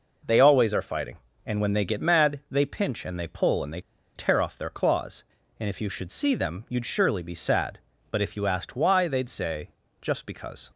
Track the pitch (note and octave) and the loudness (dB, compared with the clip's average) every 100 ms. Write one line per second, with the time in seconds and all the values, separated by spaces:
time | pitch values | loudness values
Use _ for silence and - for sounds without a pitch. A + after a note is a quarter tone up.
0 | _ _ - A#2 C#3 C#3 A2+ G2+ - D#2 | _ _ 2 8 8 8 4 0 -2 -6
1 | C#2+ B1 _ _ - G#2 G#2 G#2 G2 G#2+ | -6 -10 _ _ -6 -2 2 0 0 -2
2 | D#3+ E3+ D3+ D3 _ C3+ C#3+ - F#3+ A#2+ | 2 4 2 0 _ -2 -2 -2 -2 -2
3 | E2 F2+ E2+ - F3 G2 D2 E2 - _ | -6 -6 -6 0 0 2 -2 -8 -10 _
4 | _ - - C#3 F2 - E2 - F3 G2 | _ -4 0 2 0 -2 -8 0 0 0
5 | G1+ - - _ _ _ G#2+ - G#2 - | -2 -14 -18 _ _ _ -6 -2 -4 -4
6 | F2+ - C#4+ G3+ E2+ F2 - B2 - - | -4 -2 0 0 -2 -4 -4 -2 0 2
7 | F#3 G2+ E2+ E2+ - G#2+ D2 G2 _ _ | 2 0 -4 -4 2 2 0 -8 _ _
8 | _ G#2+ G2+ G#2 G2 F#2 - B2 E3+ F#3+ | _ -2 -2 0 -2 -2 -4 -2 2 2
9 | F3 C3 B2 - F2 D#2 - _ _ _ | 2 -2 -2 -4 -2 -4 -8 _ _ _
10 | - C#3 - G2+ - - - | -4 -4 -6 -10 -10 -10 -12